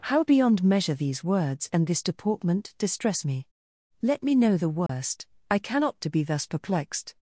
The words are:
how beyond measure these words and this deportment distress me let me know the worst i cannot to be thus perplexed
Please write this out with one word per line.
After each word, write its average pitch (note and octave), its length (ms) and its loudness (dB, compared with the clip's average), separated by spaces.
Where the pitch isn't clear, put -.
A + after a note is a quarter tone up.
how D4+ 180 2
beyond B3+ 400 4
measure F#3+ 320 2
these C#3 280 -4
words E3 480 -2
and E3 160 2
this E3+ 140 -2
deportment G3 760 -2
distress G#3 460 -2
me C3+ 240 -4
let C4+ 220 -2
me C#4 120 2
know A3+ 220 4
the E3+ 100 0
worst D#3 600 -4
i G3+ 100 2
cannot C#4 420 -2
to - 80 -6
be D#3 140 0
thus D3 220 -4
perplexed - 680 -6